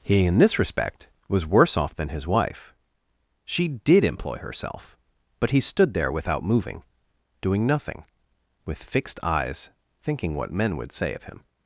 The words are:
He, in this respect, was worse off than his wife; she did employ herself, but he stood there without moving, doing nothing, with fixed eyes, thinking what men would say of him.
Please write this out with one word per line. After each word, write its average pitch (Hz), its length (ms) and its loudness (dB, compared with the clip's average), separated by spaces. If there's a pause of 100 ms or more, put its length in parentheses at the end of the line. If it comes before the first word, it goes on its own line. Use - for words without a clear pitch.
He, 98 240 4
in 90 120 4
this 196 220 6
respect, - 480 -4 (200)
was 92 180 0
worse 107 320 4
off 76 160 -2
than 78 160 -6
his 73 180 -8
wife; - 460 -2 (720)
she 175 220 -2
did 156 360 4
employ 73 340 -4
herself, - 600 -10 (420)
but - 120 0
he 139 80 4
stood 143 340 2
there 73 180 0
without 76 320 -2
moving, 101 400 0 (580)
doing 101 240 2
nothing, - 380 -2 (640)
with 78 160 -6
fixed - 420 -4
eyes, 76 460 -2 (320)
thinking 90 340 -4
what 62 160 -6
men 98 260 -2
would 58 140 -8
say 73 220 -4
of - 120 -12
him. - 180 -16 (220)